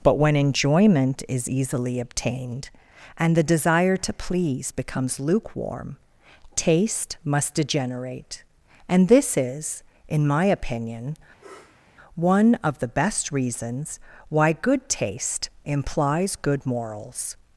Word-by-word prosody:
But 140 - +6
when 150 +1 +4
enjoyment 140 - +4
is 125 -1 -3
easily 130 -1 -2
obtained, 125 +1 -6 0.5
and 165 0 +3
the 170 - +5
desire 170 +4 +3
to - - -4
please 175 -8 -3
becomes 130 0 -4
lukewarm, 175 +11 -4 0.6
taste 180 +5 +1
must 145 -1 0
degenerate; 130 -5 -4 0.4
and 185 +1 +5
this 265 +3 +6
is, 140 +3 -3 0.2
in 150 -2 +1
my 145 +6 +2
opinion, 120 -6 -3 1.0
one 200 +8 +5
of 155 -5 -2
the 130 - -3
best 175 - -1
reasons 125 +2 -4 0.3
why 155 +1 +4
good 265 - -1
taste - - -2 0.2
implies 150 +5 -1
good 140 -2 -2
morals. 115 -4 -6
145 Hz, 115 wpm, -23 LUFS, 130-170 Hz, 1.0 s, But